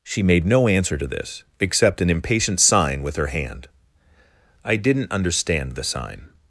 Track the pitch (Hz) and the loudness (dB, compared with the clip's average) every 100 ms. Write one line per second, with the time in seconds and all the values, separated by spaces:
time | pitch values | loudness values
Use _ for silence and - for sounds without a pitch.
0 | - - 95 87 85 127 120 92 90 73 | -6 0 4 4 4 4 4 2 0 -4
1 | 69 - - - _ _ 95 - 107 - | -6 -8 -10 -14 _ _ -2 4 2 4
2 | 87 85 - 113 - 87 - 104 76 69 | 0 0 0 -2 0 2 4 4 2 -2
3 | 71 76 69 80 65 - - _ _ _ | -6 -4 -4 -4 -6 -10 -18 _ _ _
4 | _ _ _ _ _ _ - 110 117 139 | _ _ _ _ _ _ -2 0 2 0
5 | 120 98 90 - - 80 65 62 - - | 0 0 0 -2 -2 -2 -4 -8 -6 -8
6 | 53 50 - _ _ | -10 -14 -20 _ _